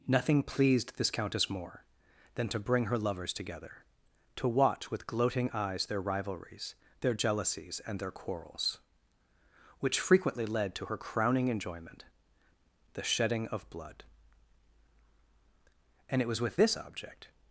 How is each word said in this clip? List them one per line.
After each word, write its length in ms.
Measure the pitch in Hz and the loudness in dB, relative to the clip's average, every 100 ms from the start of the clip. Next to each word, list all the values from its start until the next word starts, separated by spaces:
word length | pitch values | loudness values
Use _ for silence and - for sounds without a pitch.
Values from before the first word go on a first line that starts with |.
| - | 2
Nothing 360 | 127 - 147 | 2 6 4
pleased 540 | - - 135 127 - - | 2 2 6 6 2 -2
this 140 | 120 | -2
Countess 380 | - 104 101 - | 0 -2 -2 -2
more 360 | 95 87 - _ _ _ - - | -2 -6 -12 _ _ _ -20 -12
than 140 | - 117 | -4 -2
to 100 | 110 | -2
bring 260 | 104 123 | 2 2
her 120 | 110 120 | 4 2
lovers 360 | 104 92 87 | 2 -2 -6
together, 520 | - 92 82 - - _ _ _ _ _ | -6 -8 -8 -12 -16 _ _ _ _ _
to 120 | - 127 | -2 2
watch 420 | 117 135 - - | 4 4 4 -4
with 180 | 107 - | -6 -4
gloating 420 | 113 120 127 123 | 2 2 2 0
eyes 340 | 110 98 95 | 0 -2 -4
their 160 | - 104 | -2 -2
rivalries, 760 | 95 98 98 90 - 98 - - _ _ | 0 0 -2 -6 -8 -12 -12 -14 _ _
their 120 | 131 | 0
jealousies, 680 | 110 113 107 104 - 87 - | 2 2 2 0 -4 -8 -10
and 140 | - 101 | -6 -6
their 120 | 95 | -6
quarrels, 680 | - - 87 76 - - - _ _ _ _ _ _ _ _ - - | -6 -6 -6 -8 -4 -4 -4 _ _ _ _ _ _ _ _ -20 -2
which 200 | 135 - | 0 0
frequently 460 | - 185 156 123 | 6 6 6 -2
led 280 | 110 110 101 | -2 0 -2
to 100 | - | -4
her 120 | 95 107 | -6 -6
crowning 500 | - - 113 131 127 | -4 2 2 4 2
enjoyment 580 | 110 92 85 82 - - _ _ _ _ _ _ _ _ | 0 -4 -8 -12 -18 -20 _ _ _ _ _ _ _ _
the 100 | - | -8
shedding 440 | - - 113 113 113 | -2 0 2 0 -2
of 200 | 104 - | -6 -6
blood. 340 | 85 76 - - - - - _ _ _ _ _ _ _ _ _ _ _ _ _ _ _ _ - | -12 -12 -14 -20 -20 -20 -20 _ _ _ _ _ _ _ _ _ _ _ _ _ _ _ _ -2
And 140 | 131 | 0
it 40 | 120 | 0
was 140 | 113 | 0
with 160 | 117 | 0
this 220 | - 220 - | 4 4 2
object 520 | - - - - - _ _ | -8 -12 -14 -16 -20 _ _